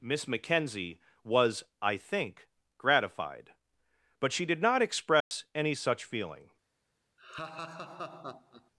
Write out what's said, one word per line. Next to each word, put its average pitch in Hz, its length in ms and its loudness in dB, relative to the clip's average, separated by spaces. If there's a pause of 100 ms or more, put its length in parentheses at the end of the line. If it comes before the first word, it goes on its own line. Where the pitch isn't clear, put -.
Miss 135 260 -4
Mackenzie 117 720 -2 (240)
was, 117 400 4 (160)
I 104 160 2
think, 123 520 -6 (320)
gratified, 98 720 2 (680)
but 135 140 0
she - 120 -2
did 165 140 -2
not 240 220 2
express - 720 2
any 151 220 0
such 123 300 -2
feeling. 80 460 -8 (2250)